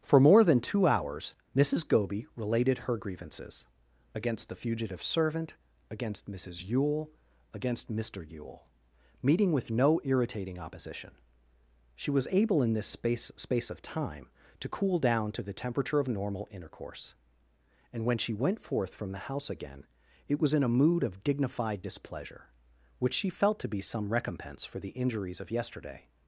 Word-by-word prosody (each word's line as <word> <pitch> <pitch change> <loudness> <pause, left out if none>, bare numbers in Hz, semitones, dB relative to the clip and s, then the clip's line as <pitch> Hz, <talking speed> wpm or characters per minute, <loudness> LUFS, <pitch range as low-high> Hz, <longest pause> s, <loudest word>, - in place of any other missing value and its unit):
For 140 - +7
more 165 +12 +10
than 160 - +6
two 185 +10 +3
hours - - 0 0.2
Missus 140 +4 +6
Goby 105 -5 +1
related 115 +3 +1
her 120 -2 -2
grievances, 100 -5 -5 0.5
against 115 0 -2
the - - -8
fugitive 115 -6 -5
servant, 160 0 +2 0.3
against 110 -4 -3
Missus 90 -3 -5
Yule, 150 +7 0 0.4
against 125 -2 -2
Mister 110 -4 -1
Yule; 75 -1 -16 0.5
meeting 175 +8 +4
with 135 -7 -1
no 135 +8 +4
irritating 120 -9 -1
opposition, 80 -3 -9 0.8
she 70 - -6
was 140 -3 +2
able 195 - +4
in 115 -2 +2
this 110 -1 +1
space 120 0 +2
space 120 -2 -1
of - - -11
time - - -5 0.3
to - - -7
cool 190 -3 0
down 115 -7 +1
to - - -4
the 100 0 -8
temperature 130 +6 -1
of 140 - -1
normal 100 -3 -4
intercourse, 90 -6 -12 0.8
and 115 -2 -5
when 120 0 +1
she 115 - -1
went 145 - 0
forth 95 - -4
from 100 -3 -7
the 95 +5 -9
house 140 +1 -2
again 70 -1 -11 0.4
it 145 +1 0
was 150 -1 +4
in 145 - +3
a 120 -2 +2
mood 160 +6 +4
of 95 -2 -4
dignified 125 -8 -1
displeasure - - -7 0.5
which 125 0 +1
she 195 - +3
felt 205 +4 +1
to - - -5
be 100 -2 -4
some 105 +1 +1
recompense 120 - -3
for - - -8
the 100 +2 -10
injuries 110 -8 -2
of - - -11
yesterday. 120 0 -6
120 Hz, 165 wpm, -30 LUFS, 105-145 Hz, 0.8 s, more